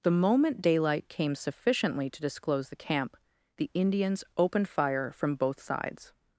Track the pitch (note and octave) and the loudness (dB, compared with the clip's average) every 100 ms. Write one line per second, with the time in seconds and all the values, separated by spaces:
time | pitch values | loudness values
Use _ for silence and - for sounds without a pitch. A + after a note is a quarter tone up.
0 | F3 F3 F#3 B3+ D#4 B3 F3 D#3+ D#3 D3+ | 4 4 4 4 2 2 2 2 2 0
1 | _ - D3+ C#3+ - - - B3+ F3 C#3+ | _ -4 -2 -2 -6 -2 -2 0 0 -2
2 | C3+ - D3 - - C#3 C3 - - D3 | -6 -4 -8 -4 -2 -2 -2 -12 -2 -2
3 | B2+ _ _ _ _ - D3 F3+ F#3+ G3 | -2 _ _ _ _ -8 -4 0 0 0
4 | F#3+ F#3+ - - F3+ G#3 G3 - C#3+ C3+ | -2 -4 -6 0 2 2 -2 -2 0 -2
5 | C3 - D3 C#3 C3+ C#3 - - - - | -4 -4 -4 0 -2 -2 -8 -6 -6 -10
6 | - _ _ | -20 _ _